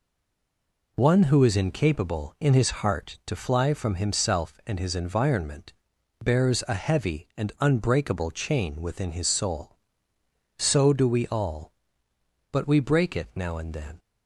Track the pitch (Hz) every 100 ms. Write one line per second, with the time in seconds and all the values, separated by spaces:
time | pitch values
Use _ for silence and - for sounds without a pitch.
0 | _ _ _ _ _ _ _ _ _ -
1 | 135 185 156 147 123 101 95 - 151 139
2 | 87 82 76 _ 147 131 120 - 104 82
3 | - - - - - 123 135 151 117 92
4 | 104 - - 92 80 _ - 95 92 87
5 | 87 104 143 117 76 71 - _ _ _
6 | _ _ 113 123 131 117 - 107 - 156
7 | 98 78 - - 107 - 143 127 107 135
8 | 143 92 85 - - 147 85 73 85 -
9 | 92 82 85 - 101 80 - _ _ _
10 | _ _ _ _ _ - - 143 139 139
11 | 127 120 120 113 95 78 80 _ _ _
12 | _ _ _ _ _ 139 135 147 131 160
13 | 175 - - - 90 80 82 78 76 80
14 | _ _